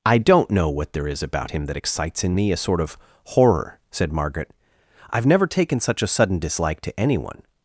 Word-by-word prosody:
"I 115 +2 +6
don't 175 +8 +5
know 95 -7 +2
what 75 +1 -5
there 75 -2 -4
is 70 -1 -5
about - - -5
him 75 -2 -5
that 70 0 -7
excites 80 +5 -3
in 90 0 0
me 100 0 +1
a 85 - -1
sort 90 -3 0
of 75 - -6 0.3
horror," 120 -10 +3
said - - -2
Margaret. 75 -2 -4 0.6
"I've 120 +1 -1
never 190 +5 +5
taken 165 -8 0
such - - -1
a - - 0
sudden 95 -1 +2
dislike 80 -1 -3
to - - -9
anyone." - - -1
90 Hz, 210 wpm, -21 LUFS, 75-115 Hz, 0.6 s, I